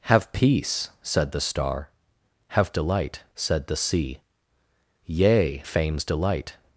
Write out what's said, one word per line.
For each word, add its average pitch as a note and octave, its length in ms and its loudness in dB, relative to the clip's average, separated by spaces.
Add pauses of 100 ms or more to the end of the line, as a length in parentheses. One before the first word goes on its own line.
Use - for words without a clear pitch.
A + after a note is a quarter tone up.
"Have A2+ 300 4
peace," - 580 0 (120)
said D2 320 -2
the D2+ 100 -4
star, C#2 480 -4 (600)
"Have - 240 0
delight," F2 540 -4 (100)
said D#2 320 -2
the D#2 100 -2
sea; C#2+ 440 -2 (880)
"Yea!" E2+ 600 2
Fame's D#2 380 -2
delight!" E2 540 -4 (180)